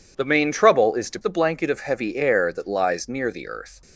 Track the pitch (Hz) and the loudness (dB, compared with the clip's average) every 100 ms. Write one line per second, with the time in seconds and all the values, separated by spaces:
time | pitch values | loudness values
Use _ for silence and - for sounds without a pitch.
0 | - - 135 151 147 147 147 127 110 120 | -14 -8 0 2 0 4 4 6 4 2
1 | 107 - 208 175 160 165 151 135 - 123 | -6 -6 -4 0 0 0 -4 -4 -4 -4
2 | 110 117 143 107 87 82 - 98 92 87 | -4 0 2 4 2 -2 -4 0 0 0
3 | - 131 123 87 50 55 - - - | -6 -4 -4 -6 -12 -14 -16 -20 -20